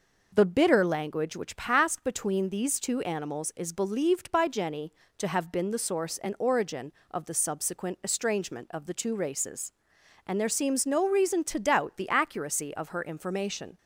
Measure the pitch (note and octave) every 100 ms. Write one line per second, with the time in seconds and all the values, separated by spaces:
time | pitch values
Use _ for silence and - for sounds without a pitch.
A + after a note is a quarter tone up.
0 | _ _ _ - G3 F#3 E4+ A#3 F3+ D#3
1 | D3+ D#3 D#3+ F3+ - - - B3+ D#4+ -
2 | C4 - G3+ F#3+ F#3+ G3+ C4+ - - B3
3 | - D#3+ D3 D3 D#3 - E3+ E3+ G3 A3+
4 | D#4+ F4+ - E4+ E4 A3+ E3+ D3+ D#3 _
5 | _ _ G3 F3+ E3+ F3 F#3+ A3+ - E3+
6 | E3 - - - A#3+ B3+ F#3+ C#3 C3+ _
7 | _ F3 D#3 D#3+ - D3+ - F3+ F3+ F3+
8 | - - A#3 G#3 F3 A#2+ B2 D#3+ D3 F3
9 | - A3 D#3 C#3 - - - _ _ _
10 | _ - - G3 A3 - C#4 C4+ C4+ D4
11 | G4 G4 F#4+ F4+ D#4 D4 G3+ C4 D3 -
12 | G3 - - - D3 - D3 - D#3 F3
13 | - D#3 F#3 F#3+ G3+ - B2 -